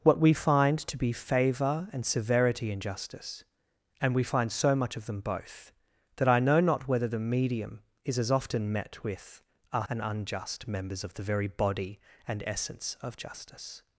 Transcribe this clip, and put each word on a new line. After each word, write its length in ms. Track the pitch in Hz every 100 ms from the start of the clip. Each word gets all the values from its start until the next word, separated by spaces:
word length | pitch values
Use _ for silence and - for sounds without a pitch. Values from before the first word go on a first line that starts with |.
What 160 | 160 151
we 140 | 160
find 460 | 156 - 143 139 156
to 180 | - 127
be 140 | 120
favour 760 | 117 - 127 131 127 139 156 190
and 100 | 135
severity 680 | 113 123 107 123 123 120 110
in 80 | 98
justice 640 | 101 95 - - - - _ _ _ _ _ _
and 140 | 131
we 80 | 127
find 280 | 123 135 113
so 240 | - 143
much 220 | 139 120 -
of 80 |
them 160 | 107 101
both, 500 | 107 90 - - - _ _ _ _
that 120 | - 127
I 120 | 123
know 200 | 127 156
not 280 | 175 147 139
whether 200 | 123 117
the 120 | 113
medium 640 | 113 123 131 117 104 110 _ _
is 140 | - 123
as 140 | 113
often 400 | 131 - 113 104
met 320 | 107 - -
with 400 | 113 95 - - _ _ _
are 140 | 120 107
and 100 | 117
unjust 680 | 107 104 101 95 - - -
members 340 | 101 95 95
of 120 | 92
the 80 | -
very 260 | 104 104 101
body 500 | - 101 98 95 104 _ - -
and 160 | 107 107
essence 480 | 101 - - - -
of 160 | 123 113
justice. 680 | - - - - - - _